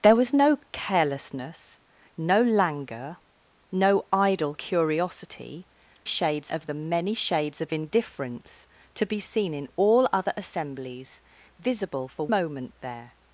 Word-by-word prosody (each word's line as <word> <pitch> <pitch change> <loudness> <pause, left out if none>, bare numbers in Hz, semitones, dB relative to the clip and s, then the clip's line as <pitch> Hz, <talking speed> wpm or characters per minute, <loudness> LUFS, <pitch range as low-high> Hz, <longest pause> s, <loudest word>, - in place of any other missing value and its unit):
There 215 +1 +11
was 250 +3 +2
no 285 +1 +6
carelessness, 140 -4 -2 0.4
no 180 +6 +4
languor, 155 - 0 0.5
no 195 +1 +3
idle 190 -7 +2
curiosity; 170 -1 -2 0.4
shades 150 -3 0
of 160 0 -5
the 150 - -4
many 170 +6 -2
shades 155 -8 0
of 160 - -4
indifference 155 - -3 0.3
to 215 - +1
be 210 +1 -3
seen 200 -4 -1
in 140 -1 -6
all 225 +8 +6
other 190 +1 +1
assemblies, 135 -9 -6 0.4
visible 190 - -3
for 150 +4 -7
moment 155 - -2
there. 120 -2 -11
165 Hz, 120 wpm, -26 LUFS, 145-200 Hz, 0.5 s, There